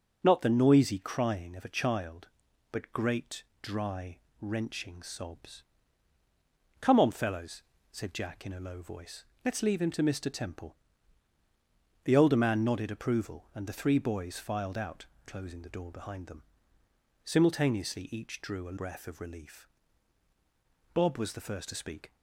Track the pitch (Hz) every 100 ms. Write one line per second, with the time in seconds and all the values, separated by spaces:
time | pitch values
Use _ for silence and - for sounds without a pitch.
0 | _ _ 180 175 117 120 131 143 123 95
1 | - - 120 90 87 90 - - 127 110
2 | 85 82 - _ _ _ _ 113 - -
3 | 117 120 - - _ _ - 104 104 92
4 | 90 85 _ _ 104 113 110 - 98 87
5 | - - 85 87 - - _ _ _ _
6 | _ _ _ _ _ _ _ _ - 247
7 | 131 - 110 90 85 - _ _ _ -
8 | 101 - 90 - - 90 92 90 87 87
9 | 85 - _ _ 247 - 214 190 170 156
10 | 151 143 135 - 107 85 82 _ _ _
11 | _ _ _ _ _ _ _ _ _ _
12 | - 131 156 127 117 110 113 113 107 104
13 | - 117 98 82 _ 107 98 - 147 139
14 | 120 104 90 - - 104 98 98 98 -
15 | - _ - 98 92 85 85 92 87 85
16 | - 98 87 78 - _ _ _ _ _
17 | _ _ - 160 170 165 143 107 87 -
18 | 92 113 110 - - 98 87 95 92 -
19 | - 82 85 85 78 - - _ _ _
20 | _ _ _ _ _ _ _ _ _ 165
21 | 175 135 107 - - 98 - - - 78
22 | - _